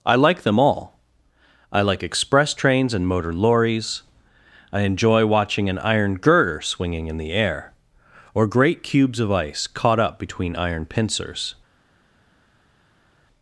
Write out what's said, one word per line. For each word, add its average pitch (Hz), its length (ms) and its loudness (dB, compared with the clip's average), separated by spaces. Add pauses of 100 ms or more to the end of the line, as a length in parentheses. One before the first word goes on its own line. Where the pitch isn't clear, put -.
I 110 120 4
like 151 260 4
them 107 180 2
all. 123 400 0 (720)
I 101 100 2
like 98 220 0
express 139 520 0
trains 131 400 0
and 90 120 -2
motor 87 280 -2
lorries. 113 680 0 (680)
I 101 100 -2
enjoy 110 440 2
watching 107 420 0
an 92 120 -2
iron 101 360 0
girder 104 460 2
swinging 85 460 -6
in 80 100 -6
the 78 160 -8
air 92 400 -4 (600)
or 107 140 2
great 127 340 2
cubes 131 380 0
of 107 100 -2
ice 82 380 -2
caught 113 320 0
up - 180 -2
between 90 380 -6
iron 85 300 -4
pincers. - 720 -6 (1900)